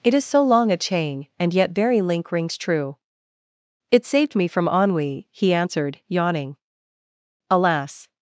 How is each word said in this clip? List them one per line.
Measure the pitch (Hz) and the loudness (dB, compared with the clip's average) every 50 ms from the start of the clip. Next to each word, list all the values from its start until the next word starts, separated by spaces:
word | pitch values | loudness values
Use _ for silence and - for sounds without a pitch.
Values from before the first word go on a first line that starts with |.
| - | 2
"It | 240 240 | 2 2
is | 285 - | 2 -2
so | - - 285 | 2 0 2
long | 285 262 233 233 240 220 | 4 4 4 4 4 2
a | 185 | 0
chain, | 170 - - 190 170 160 147 139 135 147 _ _ | -2 -2 -4 -2 -2 -2 -4 -6 -8 -10 _ _
and | _ 175 175 170 | _ -4 0 0
yet | 190 185 185 | 0 0 0
very | 170 196 214 247 247 220 | 0 -2 0 2 2 0
link | 185 175 170 170 170 - | 0 0 -2 -4 -4 -4
rings | 175 170 165 165 - | -4 -4 -4 -4 -8
true." | - - - 165 151 143 135 139 _ _ _ _ _ _ _ _ _ _ _ _ _ _ _ _ _ _ _ | -8 -4 -2 -2 -2 -2 -6 -10 _ _ _ _ _ _ _ _ _ _ _ _ _ _ _ _ _ _ _
"It | - 247 - | 2 2 2
saved | - - 277 302 294 - | 2 2 2 2 2 0
me | 208 180 | -2 -2
from | 170 - 185 170 | 0 0 -2 0
ennui," | 170 - 185 196 202 185 160 147 143 139 135 - _ | 2 2 2 2 2 0 -2 -2 -4 -6 -8 -12 _
he | _ - 202 185 175 | _ -2 0 2 2
answered, | 170 175 180 - 165 147 143 143 - _ | 0 -2 -2 -4 -4 -4 -4 -6 -10 _
yawning. | _ 180 175 170 175 170 156 139 135 143 _ _ _ _ _ _ _ _ _ _ _ _ _ _ _ _ _ _ _ | _ -2 -2 0 0 -2 -4 -6 -10 -14 _ _ _ _ _ _ _ _ _ _ _ _ _ _ _ _ _ _ _
"Alas! | 190 180 185 180 165 147 139 143 - - - _ _ _ _ _ | 2 2 4 2 0 0 -4 -8 -14 -20 -20 _ _ _ _ _